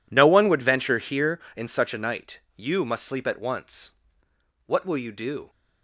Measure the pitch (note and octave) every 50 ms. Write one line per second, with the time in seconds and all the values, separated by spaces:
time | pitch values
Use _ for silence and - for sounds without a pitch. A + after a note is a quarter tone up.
0 | _ _ G#2 C3 C#3+ D#3 F3+ G3+ G#3 G3+ E3+ C#3+ A#2+ C3 C3 C3 - - B2 A2+
1 | - - C#3 C#3 D3 D#3 E3+ E3 - - - - A#2 A#2 - - A#2+ - - G#2+
2 | G#2+ A2+ A#2 - - - - - _ _ _ - G#2 C3 E3+ G3 D#3 A#2 A#2 -
3 | - - C3+ C3 B2 B2 G#2+ - G2+ B2 B2+ F#2+ - - - - - - _ _
4 | _ _ _ _ _ _ _ _ _ _ _ _ _ - D#3+ F3 F3 F#3 E3 C3+
5 | A#2+ A2+ G#2 G2+ A2 C3 D3 A2+ - - _ _ _ _ _ _